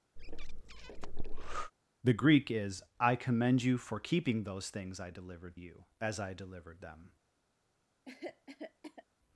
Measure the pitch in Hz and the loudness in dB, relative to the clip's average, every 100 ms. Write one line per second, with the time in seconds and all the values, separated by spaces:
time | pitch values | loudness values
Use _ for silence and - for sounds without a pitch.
0 | _ - - - - - - - - - | _ -8 -4 -2 0 -2 -6 -14 -10 -6
1 | - - - - - - - _ _ _ | 0 4 4 4 2 -2 -4 _ _ _
2 | 120 113 135 147 - 113 101 95 - _ | 4 6 8 6 4 -2 -2 -6 -14 _
3 | 120 123 - 117 123 127 123 123 - 107 | 2 2 2 2 4 4 4 0 -2 -8
4 | - 170 147 110 101 95 - 104 92 92 | 0 0 2 -2 -2 -8 -8 -8 -8 -10
5 | 87 85 90 87 90 87 87 - - _ | -10 -12 -14 -14 -14 -14 -16 -18 -20 _
6 | 110 107 98 92 92 92 82 82 87 80 | -4 -4 -6 -8 -12 -12 -16 -16 -16 -16
7 | 90 _ _ _ _ _ _ _ _ _ | -20 _ _ _ _ _ _ _ _ _
8 | - - - - - - 320 _ 302 - | -20 -14 -14 -14 -20 -16 -16 _ -18 -18
9 | _ _ _ | _ _ _